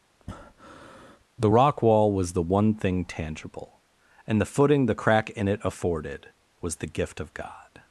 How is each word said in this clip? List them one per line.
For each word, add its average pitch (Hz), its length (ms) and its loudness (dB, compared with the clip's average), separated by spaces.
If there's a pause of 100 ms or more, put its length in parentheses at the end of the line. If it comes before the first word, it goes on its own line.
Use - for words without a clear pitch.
(1400)
The 113 100 2
rock 123 360 4
wall 107 300 4
was 92 200 -2
the 92 80 0
one 98 320 2
thing 92 320 -2
tangible, - 760 -12 (420)
and 110 160 0
the 98 60 2
footing 143 400 2
the 104 80 0
crack 110 340 2
in 104 180 -4
it 101 160 0
afforded 78 680 -6 (320)
was 87 160 -8
the - 100 -8
gift 80 340 -8
of 76 140 -12
God. - 560 -16